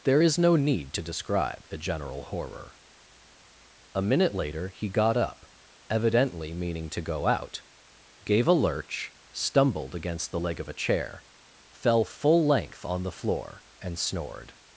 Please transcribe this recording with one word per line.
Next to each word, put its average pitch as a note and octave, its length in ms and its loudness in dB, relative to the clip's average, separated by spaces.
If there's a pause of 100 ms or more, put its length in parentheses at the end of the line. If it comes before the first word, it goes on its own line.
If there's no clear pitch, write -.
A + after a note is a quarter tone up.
There C#3 200 6
is E3+ 160 4
no E3+ 180 6
need B2+ 380 0
to - 80 -4
describe D#2+ 680 -2
the - 80 -8
general C#2+ 480 -6
horror. D2 540 -8 (1160)
A G2 60 0
minute B2 340 2
later E2 360 -2
he - 180 -6
got A2 300 2
up, - 280 -4 (440)
evidently G#2+ 640 2
meaning E2+ 360 -2
to F2 120 -6
go D#2+ 240 -2
out, - 360 -2 (640)
gave A2+ 240 4
a F3+ 60 6
lurch, E2+ 580 -2 (180)
stumbled F#2 640 0
against E2+ 380 -6
the F2 80 -2
leg E2+ 220 -2
of D#2 80 -6
a - 60 -10
chair, - 520 -4 (460)
fell A#2 320 2
full D#3+ 420 2
length B2+ 400 0
on F2+ 160 -2
the F#2 160 -6
floor D#2 460 -4 (180)
and F2+ 160 -6
snored... B1 560 -6 (220)